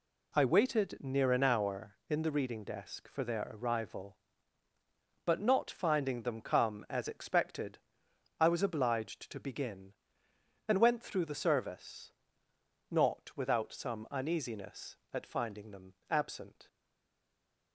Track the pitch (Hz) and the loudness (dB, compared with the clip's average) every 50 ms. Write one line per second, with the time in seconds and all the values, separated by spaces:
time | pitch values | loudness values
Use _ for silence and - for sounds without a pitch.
0 | _ _ _ _ _ _ - 151 139 123 165 190 254 247 - 226 196 180 - - | _ _ _ _ _ _ 2 2 4 6 6 4 4 4 2 0 0 0 -6 -8
1 | - 131 131 139 135 127 127 127 135 135 123 110 104 101 98 95 101 101 _ _ | -6 -2 2 2 4 4 4 4 4 4 4 4 2 0 0 -2 -8 -12 _ _
2 | _ _ 151 156 160 160 143 147 135 120 120 110 104 113 104 101 98 - - - | _ _ -2 0 0 0 0 0 -2 -2 -4 -6 -6 -6 -8 -8 -8 -10 -14 -14
3 | _ - - - 127 117 113 107 104 - - 101 117 120 120 117 113 - - 101 | _ -10 -6 -6 -4 -2 -2 -2 -4 -4 -6 -4 -2 0 0 0 -2 -4 -8 -10
4 | 95 101 98 _ _ _ _ _ _ _ _ _ _ _ _ _ _ _ _ _ | -10 -10 -14 _ _ _ _ _ _ _ _ _ _ _ _ _ _ _ _ _
5 | _ _ _ _ _ 170 165 - 202 226 262 247 - - - - - 165 151 151 | _ _ _ _ _ 0 0 2 4 4 4 4 2 -4 -8 -2 2 2 2 2
6 | 139 135 127 120 110 123 110 113 - - - 139 120 110 104 104 - _ 131 127 | 2 0 -2 -2 -2 -4 -4 -4 -4 2 4 4 4 4 0 -6 -8 _ -4 -4
7 | 113 - - _ - - - 175 - - - - 110 104 - - _ _ _ _ | -4 -4 -8 _ -8 0 2 2 2 2 -4 -6 -6 -6 -8 -14 _ _ _ _
8 | _ _ _ _ _ _ _ _ 160 170 170 160 190 185 160 147 131 120 117 113 | _ _ _ _ _ _ _ _ 4 4 4 2 0 0 2 2 2 2 2 0
9 | 110 107 - _ - - - - 104 139 110 143 135 120 98 95 95 95 - _ | 0 -6 -10 _ -14 -12 -12 -8 -8 -6 -4 -4 -4 -4 -6 -10 -14 -18 -20 _
10 | _ _ _ _ _ _ _ _ _ _ _ _ _ - 196 190 220 240 240 226 | _ _ _ _ _ _ _ _ _ _ _ _ _ 0 4 6 6 6 4 2
11 | - - - 190 170 143 147 - - 180 151 131 101 101 92 - - - - - | -8 -4 -2 -2 -2 -2 -4 -2 2 2 2 2 2 -2 -8 -8 -12 -18 -16 -18
12 | - - _ _ _ _ _ _ _ _ _ _ _ _ _ _ _ _ 165 165 | -18 -20 _ _ _ _ _ _ _ _ _ _ _ _ _ _ _ _ 2 4
13 | 147 120 - - _ - - 143 131 120 127 113 107 - - - - 139 117 107 | 4 4 2 -2 _ -12 -8 -4 0 2 2 2 0 -4 -10 -8 -6 -6 -6 -6
14 | 107 - - 131 131 151 175 160 127 131 110 104 98 101 - - - - - _ | -8 -6 -4 -4 -2 0 -2 -2 -2 -4 -6 -8 -8 -12 -12 -14 -16 -16 -16 _
15 | _ _ - 131 - - - 143 120 110 101 104 104 110 98 95 95 95 92 _ | _ _ -8 -8 -8 -4 -4 -2 -2 -2 -6 -10 -12 -12 -14 -14 -14 -16 -20 _
16 | _ _ 156 151 143 - - - 98 98 _ _ - - _ _ _ _ _ _ | _ _ 0 0 0 -2 -8 -12 -12 -14 _ _ -20 -20 _ _ _ _ _ _
17 | _ _ _ _ _ _ _ _ _ _ _ _ _ _ | _ _ _ _ _ _ _ _ _ _ _ _ _ _